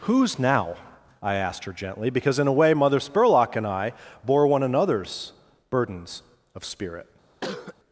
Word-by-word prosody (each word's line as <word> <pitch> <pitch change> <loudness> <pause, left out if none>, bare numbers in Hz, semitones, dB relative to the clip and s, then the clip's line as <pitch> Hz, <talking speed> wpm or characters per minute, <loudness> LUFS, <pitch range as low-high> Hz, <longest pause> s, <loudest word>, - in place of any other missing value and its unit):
"Whose 245 - +1
now?" 125 -10 +1 0.4
I 100 -1 -2
asked 95 -1 -4
her 95 - -10
gently, 100 +6 -6
because 135 +2 0
in 145 - +2
a 135 - +3
way 160 +3 +6
Mother 140 -2 +3
Spurlock 125 -3 +3
and 110 -2 -3
I 100 +4 -4 0.3
bore 145 +2 +4
one 140 -1 +2
another's 130 -1 -1 0.4
burdens 100 -9 -5 0.3
of - - -13
spirit. - - -11
130 Hz, 150 wpm, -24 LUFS, 100-140 Hz, 0.4 s, way